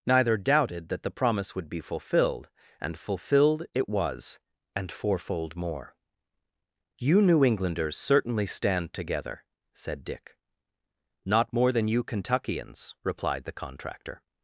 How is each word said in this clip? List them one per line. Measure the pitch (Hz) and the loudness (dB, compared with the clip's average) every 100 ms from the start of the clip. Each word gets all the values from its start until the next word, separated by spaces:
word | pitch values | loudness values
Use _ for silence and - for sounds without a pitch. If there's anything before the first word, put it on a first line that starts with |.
Neither | - 127 117 110 | 4 2 4 0
doubted | 98 147 127 87 82 | 2 2 2 -4 -6
that | 90 | -4
the | 95 | -4
promise | - 127 107 95 | -2 0 0 -2
would | 98 78 | -6 -6
be | 82 | -8
fulfilled, | - 80 - 170 113 64 - _ _ _ | -4 -8 0 2 2 -2 -12 _ _ _
and | 82 82 | -8 -8
fulfilled | - 95 - 139 147 156 - | -6 -6 2 4 4 2 -2
it | 127 - | -2 0
was | 101 80 62 - - _ _ _ | 0 -2 -4 -6 -8 _ _ _
and | 98 92 | -6 -6
fourfold | - 107 92 - 87 82 | -4 -2 -2 -2 -4 -4
more. | 82 87 73 - _ _ _ _ _ _ _ _ _ _ _ | -4 -4 -6 -10 _ _ _ _ _ _ _ _ _ _ _
"You | 123 185 | 2 4
New | 196 160 | 6 6
Englanders | 135 104 92 80 78 - | 4 4 0 0 -2 -2
certainly | - 139 - 110 | 2 2 2 -2
stand | 101 - 104 92 85 | 0 0 0 0 -2
together," | - 82 78 65 - _ _ _ | -8 -4 -4 -6 -12 _ _ _
said | - - 71 | -10 -8 -6
Dick. | 71 69 - _ _ _ _ _ _ _ _ _ 95 | -8 -10 -12 _ _ _ _ _ _ _ _ _ 0
"Not | 107 - | 2 2
more | 117 123 | 2 4
than | 120 107 | 4 2
you | 117 | 0
Kentuckians," | - 107 92 127 - 78 55 - - - | 0 -6 2 2 4 -4 -4 -8 -8 -4
replied | 95 87 85 69 | -4 0 0 0
the | 65 | -4
contractor. | - 69 67 - - - - _ _ | -8 -10 -8 -10 -10 -12 -14 _ _